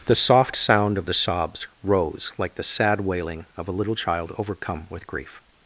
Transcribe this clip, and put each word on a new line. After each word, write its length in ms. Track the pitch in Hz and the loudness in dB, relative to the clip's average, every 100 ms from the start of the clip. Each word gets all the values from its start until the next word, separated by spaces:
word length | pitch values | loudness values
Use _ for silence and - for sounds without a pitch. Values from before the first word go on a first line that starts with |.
The 100 | - | 4
soft 400 | 120 - 127 - | 4 8 6 6
sound 420 | - - 104 104 98 | 2 4 4 4 -2
of 80 | |
the 80 | 90 | 0
sobs 540 | 90 - 87 78 - - _ | 0 2 -2 -4 -6 -14 _
rose 480 | 95 98 78 78 - - | 0 2 0 -6 -10 -6
like 180 | 92 | -8
the 80 | - | -4
sad 380 | - - 107 104 | -4 0 0 0
wailing 440 | 95 90 82 80 82 | -2 -4 -6 -10 -14
of 120 | - 87 | -12 -8
a 40 | |
little 220 | 92 104 | -4 -4
child 380 | 110 - 85 85 - | -4 -4 -4 -6 -8
overcome 500 | 104 92 - 80 85 | -8 -8 -8 -8 -10
with 160 | 85 | -14
grief. 360 | - 69 - - _ _ | -10 -12 -12 -20 _ _